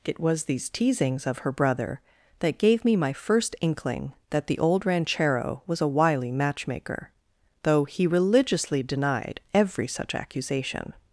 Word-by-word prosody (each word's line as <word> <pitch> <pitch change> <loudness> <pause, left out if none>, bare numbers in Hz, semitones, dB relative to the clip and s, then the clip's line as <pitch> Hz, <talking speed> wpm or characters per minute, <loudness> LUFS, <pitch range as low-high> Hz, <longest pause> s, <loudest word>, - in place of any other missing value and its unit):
It - - -4
was 160 -1 0
these 130 -3 -3
teasings 145 - 0
of 130 - -2
her 135 - -3
brother 135 -2 -1 0.4
that 160 -4 0
gave 225 +2 +5
me 230 -2 +5
my 145 -8 +1
first 225 +9 +1
inkling 145 -5 -3 0.2
that 150 -1 -1
the - - -1
old 175 +5 +2
ranchero 160 -7 +1
was 170 -1 -3
a 155 - +3
wily 145 -4 +2
matchmaker, 145 +2 -4 0.5
though 150 -2 +4
he 160 +6 0
religiously 180 - +3
denied 140 +1 -2
every 200 -1 +2
such - - -5
accusation. 135 -1 -5
155 Hz, 150 wpm, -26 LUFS, 135-180 Hz, 0.5 s, gave